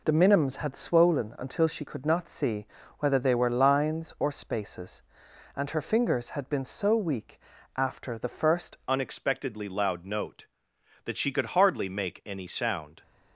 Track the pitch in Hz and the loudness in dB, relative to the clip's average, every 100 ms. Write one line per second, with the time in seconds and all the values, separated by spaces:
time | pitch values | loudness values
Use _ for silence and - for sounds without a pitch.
0 | - 156 190 196 139 - 147 - - 170 | 2 4 6 6 2 -2 -4 -4 2 6
1 | 175 151 107 - 131 - 160 - 143 135 | 6 4 -2 -8 -6 0 0 0 -8 -6
2 | 143 170 - - 131 107 - - - - | 0 -2 -2 -2 0 -2 -6 -20 -20 -2
3 | 147 135 131 123 123 120 139 143 151 160 | 0 2 2 2 2 4 4 4 2 -2
4 | 165 - 143 - - 117 101 - 92 - | -8 -2 -2 -2 -6 -4 -4 -8 -10 -12
5 | _ _ - - - - 143 156 - 226 | _ _ -20 -20 -12 -6 -4 -4 0 0
6 | 233 127 - - 131 139 131 - 202 226 | 2 0 -2 -6 -2 -2 -2 0 2 2
7 | 175 123 - - - - - - 131 - | 2 -2 -4 -20 -20 -20 -12 -4 -4 -4
8 | - 113 120 - 156 170 - - - 135 | -8 -6 -6 0 2 2 -2 -8 -2 -2
9 | 127 - 139 131 139 107 104 95 98 87 | -2 -4 -4 -2 -4 -6 -6 0 0 0
10 | 92 107 85 - - _ _ _ _ _ | -4 -4 -4 -10 -20 _ _ _ _ _
11 | - 113 143 139 127 180 196 127 98 98 | -8 -4 -2 -2 0 4 4 2 -4 -2
12 | 92 - - 98 90 - 120 90 76 80 | -4 -6 -10 -8 -6 -4 -2 -4 -8 -18
13 | _ _ _ | _ _ _